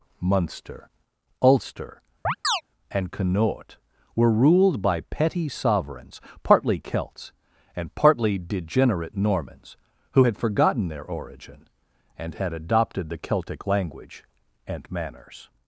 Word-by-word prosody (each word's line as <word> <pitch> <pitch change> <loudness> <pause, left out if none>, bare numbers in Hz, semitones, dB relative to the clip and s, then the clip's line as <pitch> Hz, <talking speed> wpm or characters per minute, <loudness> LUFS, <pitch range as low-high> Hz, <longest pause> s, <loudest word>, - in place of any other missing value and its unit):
Munster, 90 -2 -3 0.5
Ulster, 130 0 +2 0.9
and 95 -2 -3
Connaught 100 +3 -1 0.4
were 115 0 +5
ruled 160 - +5
by 90 -5 +1
petty 160 - -2
sovereigns, 90 - -2 0.2
partly - - +4
Celts, - - -6 0.4
and 85 -2 -7
partly 115 -10 +4
degenerate 90 +1 -1
Normans, 95 -7 -3 0.3
who 130 -1 +7
had 120 -5 +1
forgotten 105 -3 +2
their 75 -2 -9
origin - - -11 0.5
and 80 -1 -8
had 95 -3 -4
adopted 90 +1 -1
the 85 - -6
Celtic - - -5
language 100 -5 -4 0.4
and - - -9
manners. - - -9
100 Hz, 105 wpm, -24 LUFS, 85-115 Hz, 0.9 s, who